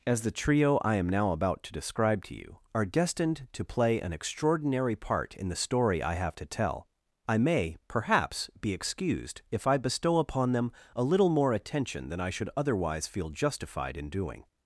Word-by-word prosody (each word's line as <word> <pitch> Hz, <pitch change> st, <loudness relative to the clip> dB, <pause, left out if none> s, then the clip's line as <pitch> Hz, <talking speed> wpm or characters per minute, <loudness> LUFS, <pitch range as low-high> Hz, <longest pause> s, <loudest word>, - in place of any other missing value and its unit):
As 120 Hz, -2 st, +3 dB
the 110 Hz, -2 st, -1 dB
trio 145 Hz, +1 st, +4 dB
I 110 Hz, 0 st, +2 dB
am 95 Hz, -3 st, +1 dB
now 100 Hz, +2 st, +2 dB
about 80 Hz, -, 0 dB
to -, -, -11 dB
describe 110 Hz, -4 st, 0 dB
to -, -, -12 dB
you -, -, -16 dB
are 110 Hz, -2 st, +2 dB
destined 160 Hz, -, 0 dB
to -, -, -6 dB
play 115 Hz, -2 st, +2 dB
an 90 Hz, -2 st, -5 dB
extraordinary 135 Hz, -, +1 dB
part -, -, -3 dB
in 95 Hz, -1 st, -6 dB
the 90 Hz, -, -5 dB
story 120 Hz, -, +2 dB
I 85 Hz, +2 st, -1 dB
have 90 Hz, -2 st, -3 dB
to -, -, -10 dB
tell, -, -, -3 dB, 0.4 s
I 110 Hz, -, +2 dB
may, 115 Hz, -, +3 dB
perhaps, -, -, +1 dB
be -, -, -1 dB
excused -, -, -3 dB
if -, -, -3 dB
I 135 Hz, +1 st, +6 dB
bestow 150 Hz, +6 st, +2 dB
upon 130 Hz, -5 st, +1 dB
them 120 Hz, 0 st, +1 dB, 0.2 s
a 120 Hz, -, 0 dB
little 185 Hz, +7 st, +5 dB
more 140 Hz, -6 st, +4 dB
attention 105 Hz, -, -4 dB
than 85 Hz, -, -5 dB
I 90 Hz, -, -2 dB
should 95 Hz, -, -4 dB
otherwise 85 Hz, -, 0 dB
feel 80 Hz, -3 st, -6 dB
justified 145 Hz, -, -3 dB
in 75 Hz, +1 st, -8 dB
doing. 95 Hz, -2 st, -6 dB
115 Hz, 190 wpm, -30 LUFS, 90-140 Hz, 0.4 s, I